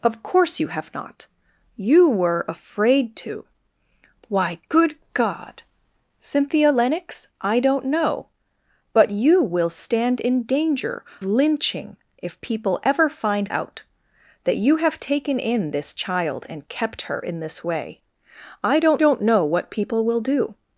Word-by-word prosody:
"Of 230 -1 0
course 365 -2 +2
you - - 0
have - - -8
not. - - -11 0.5
You 305 - +6
were 175 -8 +1
afraid 225 +8 0
to. - - -7 0.8
Why, 185 -4 -1
good 325 -1 +3 0.2
God! - - -3 0.6
Cynthia 295 +1 +2
Lennox, 290 +8 -1
I 210 +5 +1
don't 270 +1 +1
know 315 +4 -1 0.7
but 220 -1 +6
you 280 - +4
will 175 - 0
stand 235 +7 0
in 250 0 0
danger 275 +3 -2 0.2
lynching 285 +9 0 0.2
if - - -10
people 220 -6 -2
ever 285 +5 +4
find 210 -9 -2
out, - - -5 0.6
that - - +2
you 295 +7 +3
have 320 -1 0
taken 285 -1 -1
in 225 -9 -1
this 145 0 -3
child 180 -6 -3
and 150 -2 -12
kept 225 -1 -5
her - - -5
in 170 -2 -7
this 160 0 -5
way 165 -2 -5 0.6
I 310 - +3
don't 315 -1 +3
don't 300 -6 +3
know 215 -5 +4
what 170 +4 -1
people 225 +1 -2
will 230 +1 0
do." 255 -3 -1
240 Hz, 145 wpm, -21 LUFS, 200-290 Hz, 0.8 s, You